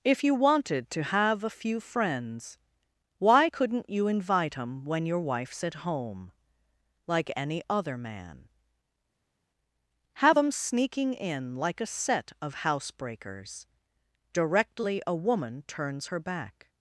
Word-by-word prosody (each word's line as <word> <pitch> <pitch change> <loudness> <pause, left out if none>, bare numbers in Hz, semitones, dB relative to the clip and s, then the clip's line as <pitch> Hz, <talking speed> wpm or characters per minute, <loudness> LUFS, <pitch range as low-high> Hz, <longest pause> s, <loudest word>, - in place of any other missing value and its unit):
If 270 +3 +4
you 285 0 +5
wanted 270 - +3
to 160 - -2
have 210 +4 +3
a 225 - -1
few 225 0 -4
friends, 130 - -3 0.6
why 260 - +8
couldn't 245 -5 -2
you 205 +1 0
invite 185 -8 +1
'em 130 +2 -8
when 160 +2 -2
your 170 +1 0
wife's 130 -6 -4
at 170 -1 -4
home, 115 - -6 0.7
like 165 -2 0
any 155 +4 -4
other 190 -11 -1
man? 90 - -12 1.7
have 300 +1 +8
'em 290 -1 +5
sneaking 260 +1 0
in, 140 - -6
like 170 - -2
a 225 - -2
set 250 +3 -1
of 150 -2 -7
housebreakers, 115 - -5 0.6
directly 200 +4 +1
a 175 - -1
woman 165 - -1
turns 140 -2 -6
her 175 - -4
back. 175 - -8
170 Hz, 130 wpm, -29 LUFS, 135-225 Hz, 1.7 s, why